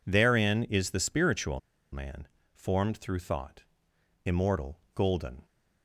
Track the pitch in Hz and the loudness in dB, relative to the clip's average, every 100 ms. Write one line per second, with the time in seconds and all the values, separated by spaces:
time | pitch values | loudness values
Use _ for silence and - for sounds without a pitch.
0 | - 101 120 120 104 104 120 101 90 95 | 2 4 6 4 4 2 0 0 0 -4
1 | - 147 175 110 - 67 _ _ _ 71 | -2 0 2 0 -4 -6 _ _ _ -12
2 | 69 - - _ _ _ - 95 104 107 | -10 -12 -16 _ _ _ -2 0 0 -4
3 | - 90 - 78 65 - _ _ _ _ | -6 -6 -4 -6 -6 -18 _ _ _ _
4 | _ _ - 87 95 92 69 - _ - | _ _ -2 0 2 0 -4 -12 _ -2
5 | 98 90 69 65 - _ _ _ | 0 0 -4 -12 -20 _ _ _